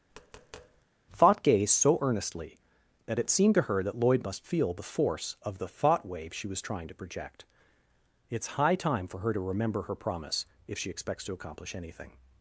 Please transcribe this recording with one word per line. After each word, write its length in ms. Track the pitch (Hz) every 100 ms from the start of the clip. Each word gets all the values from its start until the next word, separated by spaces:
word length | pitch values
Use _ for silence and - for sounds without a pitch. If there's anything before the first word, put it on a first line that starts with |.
| _ - _ - _ - - _ _ _ _
thought 320 | - 170 208
Gay 220 | 151 107
so 340 | 101 - 143 156
earnestly 560 | 135 110 - 85 76 - _ _ _ _
that 140 | - 113
it 100 | -
seemed 260 | - 208
to 80 | 196
her 200 | 127 98
that 160 | 95 117
Lloyd 240 | 120 127
must 220 | 117 -
feel 280 | - 170 104
the 80 | 87
force 540 | - - 131 78 - -
of 160 | -
the 120 | 95 90
"thought 380 | - 147 165
wave" 280 | 98 87 82
she 160 | - 101
was 120 | 95
trying 280 | - 101 80
to 60 |
project. 500 | - 92 - 73 - - _ _ _ _ _ _ _ _
"It's 280 | 113 - -
high 160 | 147
time 320 | 185 165 117 90
for 120 | 95
her 120 | 113
to 80 | 104
remember 440 | 92 95 113 101
her 120 | 90
promise 500 | 95 - 87 73 - - _ -
if 100 | 104
she 120 | 98
expects 340 | - - 95
to 80 | -
accomplish 440 | 92 85 76 87 95
anything." 400 | 82 - - - - _